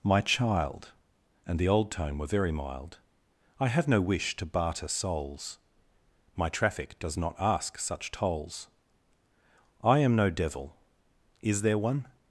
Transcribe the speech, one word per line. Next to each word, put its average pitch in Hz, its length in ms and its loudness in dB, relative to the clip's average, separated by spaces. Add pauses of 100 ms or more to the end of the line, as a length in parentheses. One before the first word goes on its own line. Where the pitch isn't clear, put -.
"My 98 180 4
child," 98 720 0 (520)
And 87 140 -2
the 90 80 2
old 104 240 4
tone 73 260 -4
were 73 100 -6
very 95 240 0
mild, 69 480 -8 (600)
"I 135 80 2
have 143 200 0
no 113 140 4
wish 92 360 0
to - 80 -6
barter 82 420 -2
souls; 73 720 -6 (760)
My 85 140 0
traffic - 500 -2
does 80 180 -4
not 82 220 -2
ask 98 380 0
such - 340 -8
tolls. 85 560 -4 (1160)
I 123 160 6
am 127 160 6
no 104 140 6
devil; 76 460 -4 (680)
is 104 200 0
there 107 160 4
one? 123 300 0 (240)